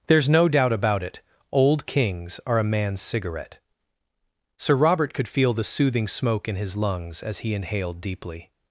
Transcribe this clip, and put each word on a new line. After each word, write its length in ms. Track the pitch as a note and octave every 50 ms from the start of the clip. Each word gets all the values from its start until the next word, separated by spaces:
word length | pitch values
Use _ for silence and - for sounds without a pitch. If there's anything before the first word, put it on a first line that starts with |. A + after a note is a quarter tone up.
| _
"There's 220 | - D#3+ D#3 C3 C#3
no 200 | D3+ D#3+ F3 E3+
doubt 240 | C#3+ C#3+ C3 B2 A#2
about 300 | G#2 A2 G#2+ G#2 G2 F#2
it, 180 | F2+ - - _ _ _ _ _ _
Old 340 | - C3+ C3 C#3 D#3 D3 -
Kings 540 | - - D3 B2 G2+ F#2 E2+ F2 F2+ - - _
are 100 | - A#2+
a 60 | A2+ G#2+
man's 360 | G#2+ A2 G#2+ G#2 G2+ G2 F#2+
cigarette." 600 | - - - A#2 F#2 F2 D#2+ D#2 C#2 - - _ _ _ _ _ _ _ _ _ _ _ _ _ _ _ _ _ _ _ _
Sir 180 | - - - C#3+
Robert 380 | C3 D3 D#3+ F3+ D#3+ D#3 C#3 -
could 140 | - B2
feel 260 | - - C#3 C3 B2+ A2+
the 100 | A2+ G#2+
soothing 440 | - - - C#3+ C3+ A#2 A#2+ A2
smoke 400 | G2+ - - - A#2+ A2+ G#2 -
in 80 | - G2+
his 200 | F#2 G#2 F#2+ F#2
lungs 460 | G#2 G#2+ G2+ F#2+ F2+ E2+ E2+ E2 -
as 180 | - A2+ G#2+ -
he 140 | - A2+ G#2+
inhaled 480 | G2+ F#2 - G#2+ G2+ F#2 F2 F2 E2+
deeply. 500 | F2+ G2 F#2 _ - F2+ E2 E2+ - _ _ _ _ _